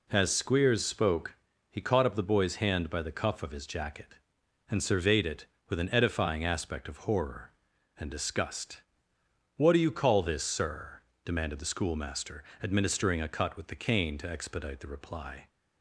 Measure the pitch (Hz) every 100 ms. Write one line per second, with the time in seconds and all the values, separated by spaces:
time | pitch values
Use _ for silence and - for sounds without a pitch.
0 | _ 104 92 - - 135 135 107 - -
1 | 107 82 - - _ _ _ 104 95 127
2 | 127 104 92 107 92 - 104 90 82 87
3 | 80 - 110 - 76 71 - - 76 -
4 | - - _ _ _ _ _ 101 - 98
5 | 90 107 82 73 - _ _ 87 90 120
6 | 117 - 90 78 85 85 - 73 - 76
7 | - 101 73 - - _ _ _ _ -
8 | 78 76 - - 82 - - - _ _
9 | _ _ _ _ _ - 151 170 160 156
10 | 135 104 82 76 - - 82 71 - -
11 | _ _ - 85 78 73 76 - 95 80
12 | 73 - - 78 - - 101 101 98 -
13 | 101 85 78 - 90 - - 90 - 110
14 | 80 73 90 80 - - 78 69 73 71
15 | - 82 71 67 - _ _ _